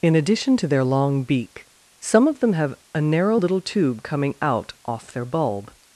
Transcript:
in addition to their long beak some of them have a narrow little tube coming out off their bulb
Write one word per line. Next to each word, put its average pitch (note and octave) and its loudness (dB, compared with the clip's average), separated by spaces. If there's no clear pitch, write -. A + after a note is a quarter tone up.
in E3 4
addition G#3 2
to F#3+ -2
their C3+ 2
long C3+ 0
beak B2 -4
some A#3+ 4
of D#4 -2
them A#3 2
have D3+ -2
a D#3 0
narrow E3+ 2
little F#3 0
tube C3+ -2
coming C#3+ -4
out B2+ -2
off A#2 -10
their A#2+ -8
bulb B2 -4